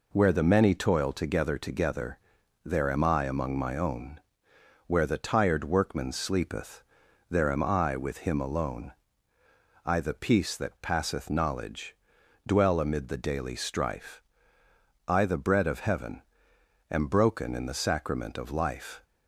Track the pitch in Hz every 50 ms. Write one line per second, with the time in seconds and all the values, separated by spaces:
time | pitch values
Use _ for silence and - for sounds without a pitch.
0 | _ _ - 101 101 98 82 85 80 82 101 107 110 101 90 - - 107 92 78
1 | 71 67 69 - 85 76 90 85 76 80 73 65 - 80 67 92 85 73 67 65
2 | 62 60 - _ _ _ _ _ _ _ _ _ _ 73 87 80 71 69 69 71
3 | 78 82 82 76 69 67 65 67 65 67 67 67 65 64 64 73 90 80 64 60
4 | 62 67 78 - _ _ _ _ _ _ _ _ _ _ _ _ _ - 85 87
5 | 78 67 76 73 - - - 113 104 92 80 73 71 73 85 95 95 - - 78
6 | 64 65 71 - - - 95 92 82 - - 53 - - - - _ _ _ _
7 | _ _ _ _ _ _ 82 87 78 71 69 73 76 - 101 92 85 73 67 65
8 | 65 69 - - - 95 78 71 67 67 73 82 80 69 60 60 62 67 - _
9 | _ _ _ _ _ _ _ _ _ _ _ _ _ _ _ _ _ - 87 85
10 | 78 - - _ - - 120 101 85 - - - 69 - _ _ - - 85 80
11 | 78 - - 71 - - 76 80 80 76 67 62 57 53 - - - - _ _
12 | _ _ _ _ _ _ _ _ _ - 92 101 98 95 90 82 76 76 76 76
13 | 65 62 69 64 - 76 71 69 64 64 62 - - - - 85 69 60 50 -
14 | - - - - _ _ _ _ _ _ _ _ _ _ _ _ _ _ _ _
15 | _ - 90 95 104 92 90 73 67 95 98 101 90 80 69 - - 113 95 67
16 | 60 57 53 - _ _ _ _ _ _ _ _ _ _ _ _ _ _ - 80
17 | 76 69 - 101 110 113 - - 64 60 62 60 64 62 65 - - - 82 73
18 | - - 71 62 58 55 - - 60 65 69 78 82 73 64 67 - - - -
19 | _ _ _ _ _